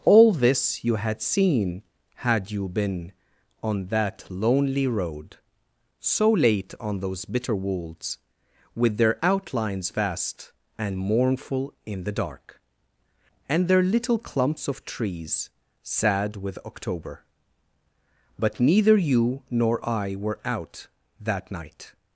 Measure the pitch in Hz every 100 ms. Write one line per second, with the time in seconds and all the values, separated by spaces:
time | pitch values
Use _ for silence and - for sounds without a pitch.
0 | - 214 233 165 120 139 - - 117 110
1 | 110 107 - - 190 135 95 87 _ _
2 | _ - 123 113 95 101 98 95 101 90
3 | 85 _ _ _ _ _ 110 101 92 110
4 | 104 - - 92 110 139 139 135 135 110
5 | 87 76 82 - _ _ _ _ _ _
6 | - - 214 208 123 104 - - 110 98
7 | 95 92 - 117 - 101 98 92 82 82
8 | - - _ _ _ _ _ - 117 107
9 | 113 - 175 196 - 123 107 95 92 -
10 | 101 92 - - - _ _ - 104 95
11 | 95 113 127 131 - 131 135 _ - 98
12 | 92 104 87 67 - - _ _ _ _
13 | _ _ _ _ - 160 175 185 185 233
14 | 240 233 - - 131 156 - 131 - -
15 | 110 87 80 - - _ _ _ - -
16 | 110 98 104 104 98 92 117 - - 87
17 | 78 71 _ _ _ _ _ _ _ _
18 | _ _ _ - 110 - 127 202 208 214
19 | 160 123 117 135 _ 120 113 113 - 110
20 | 101 98 104 107 120 113 85 - - _
21 | _ _ 104 98 - 90 78 _ - _
22 | _